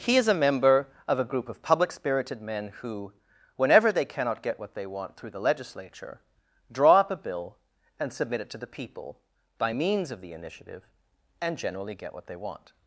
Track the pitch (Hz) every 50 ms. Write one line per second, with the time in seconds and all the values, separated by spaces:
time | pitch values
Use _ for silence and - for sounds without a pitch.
0 | - - 240 262 233 220 202 170 147 143 143 131 123 135 135 135 135 - _ -
1 | _ - 143 127 127 117 - 127 - - 107 - - - 165 160 175 175 - -
2 | - 143 135 135 127 - 139 110 107 107 110 104 104 101 - - - 120 110 101
3 | 101 95 _ _ _ _ _ _ _ _ _ - 131 135 160 220 214 226 190 175
4 | 139 - - 147 127 120 110 - - 120 - - 110 104 _ 104 98 98 98 98
5 | 95 - - - - 110 98 98 104 131 151 143 127 - - - - - - -
6 | - - - - _ _ _ _ _ _ _ _ _ _ 117 131 143 156 175 196
7 | 196 196 196 160 - 104 90 87 87 90 - _ _ _ _ _ _ _ _ _
8 | 156 131 - - 147 117 120 110 104 - - 117 120 - - - 127 - _ -
9 | 73 67 - _ _ _ _ _ _ _ _ _ 117 113 113 131 160 190 208 202
10 | 180 135 120 92 92 85 82 80 85 80 - - - 92 92 92 _ _ _ _
11 | _ _ _ _ _ _ _ _ 170 170 165 123 - 95 87 95 101 104 104 87
12 | 95 78 - - _ - 90 87 101 98 78 - _ - _ _ _